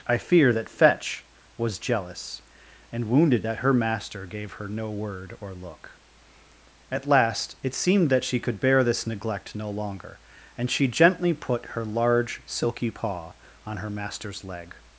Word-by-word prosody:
I 120 - +3
fear 145 -2 +5
that 115 0 -3
Fetch - - +3 0.3
was 115 -4 -3
jealous, 100 -8 -4 0.5
and 120 0 -4
wounded 130 0 +4
that 110 -1 -4
her 135 +4 +2
master 110 -4 -1
gave 105 0 -9
her 105 - -10
no 110 +1 -6
word 100 -3 -8
or 100 -2 -11
look; 90 -3 -15 1.0
at 135 +1 -4
last 115 -6 +3
it 130 -1 -3
seemed 180 +1 +3
that 130 -1 +3
she 125 - 0
could 120 -4 -4
bear 130 0 +5
this 120 -1 0
neglect 110 -2 -6
no 105 0 -6
longer, 100 -2 -8 0.4
and 125 +1 -2
she 135 +2 +3
gently 170 +6 +5
put 125 -6 -4
her 115 -1 -6
large 120 +2 +1
silky 120 -1 -2
paw 90 -8 -7 0.3
on 110 -1 -7
her 105 - -7
master's 105 -1 -8
leg. 90 -3 -12
115 Hz, 165 wpm, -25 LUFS, 105-125 Hz, 1.0 s, fear